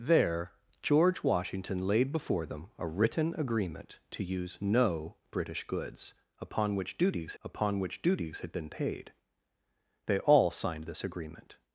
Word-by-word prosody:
There 85 - +4 0.3
George 170 +5 +5
Washington 95 +1 0
laid 105 +8 +2
before 90 - -1
them 75 +8 -10
a 85 - -3
written 115 - +1
agreement 115 - -2
to - - -4
use 90 -1 -4
no 100 -7 +2
British - - -3
goods - - -5 0.2
upon 105 -2 -1
which 95 -2 -4
duties 170 - +1
upon 105 -2 -1
which 95 -2 -4
duties 170 - 0
had - - -8
been 75 - -5
paid. - - -4 0.9
They 100 - +3
all 145 -6 +7
signed 80 -1 -2
this 85 -1 -5
agreement. 85 -4 -8
95 Hz, 145 wpm, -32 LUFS, 85-125 Hz, 0.9 s, all